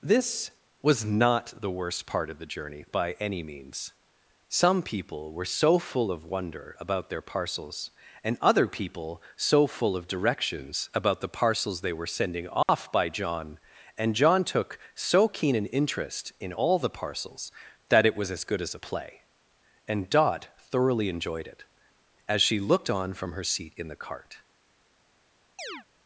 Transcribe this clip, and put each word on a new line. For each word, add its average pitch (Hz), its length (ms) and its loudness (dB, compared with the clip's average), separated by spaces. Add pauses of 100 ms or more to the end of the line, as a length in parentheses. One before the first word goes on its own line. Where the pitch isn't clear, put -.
This - 480 2 (320)
was 127 240 4
not 117 560 4
the 107 100 -2
worst 90 360 -4
part 82 240 -2
of 76 100 -12
the 80 60 -10
journey 73 440 -10
by 87 300 0
any 101 240 -4
means. 71 480 -12 (560)
Some 180 340 4
people 78 520 -6
were 90 120 -4
so 165 320 4
full 123 320 0
of 80 140 -4
wonder 82 560 -6
about 92 300 -2
their 85 100 -4
parcels, 82 720 -8 (320)
and 117 160 0
other 170 260 4
people 85 560 -6 (140)
so 147 320 6
full 98 300 0
of 87 100 -6
directions 92 840 -2
about 98 260 2
the 98 80 -4
parcels 107 540 0
they 92 100 -2
were 82 140 -4
sending 87 420 -2
off - 420 0
by 90 200 2
John, 80 500 -6 (380)
and 110 180 2
John 165 300 6
took - 340 -2 (140)
so 202 340 4
keen 143 260 0
an 107 120 2
interest - 760 -2
in 92 140 -8
all 147 260 2
the 131 120 0
parcels, - 600 -8 (380)
that 113 180 8
it 104 100 4
was 101 140 -2
as 90 140 -6
good 95 180 -2
as 87 140 -6
a 87 40 -10
play, - 440 -8 (680)
and 104 220 -2
Dot 139 380 2 (120)
thoroughly 127 480 2
enjoyed 85 400 -4
it, - 160 -20 (640)
as 104 140 2
she 107 180 2
looked 131 300 2
on 95 240 0
from 90 180 -6
her 90 120 -6
seat - 340 -6
in 82 100 -8
the 76 80 -10
cart. - 460 -12 (1600)